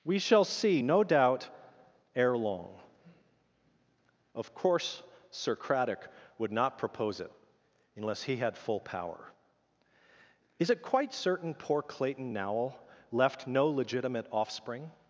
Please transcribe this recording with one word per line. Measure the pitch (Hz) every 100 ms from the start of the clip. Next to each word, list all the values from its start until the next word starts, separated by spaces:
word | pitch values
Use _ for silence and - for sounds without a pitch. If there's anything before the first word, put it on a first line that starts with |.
"We | 156 196
shall | - 220
see, | 180 - 220 165
no | 123 180
doubt, | 196 151 127 131 - - - - - _ _ 127
ere | 123 123
long. | 107 92 90 95 - _ - _ _ _ _ _ _ _ _ _ _ _ _
Of | 113 113
course | - 185 170 - - - - _
Sir | - - 110
Cradock | - 135 120 95 - - - -
would | 110
not | 110 131 -
propose | 110 - 110 92
it, | 85 - _ _ _ _ _ -
unless | 107 101
he | - 127
had | 120 98
full | - 104
power. | - 92 87 80 - _ _ _ _ _ _ _ _ - - _ _ _
Is | 170
it | 240
quite | - 269 285
certain | - 185 180 170
poor | 147 - 147
Clayton | - - 135 139 127
Nowell | 104 98 107 127 - - - -
left | 117 131 - 131
no | 131 151
legitimate | 139 123 123 127 120 -
offspring?" | 110 110 - - 120 160 160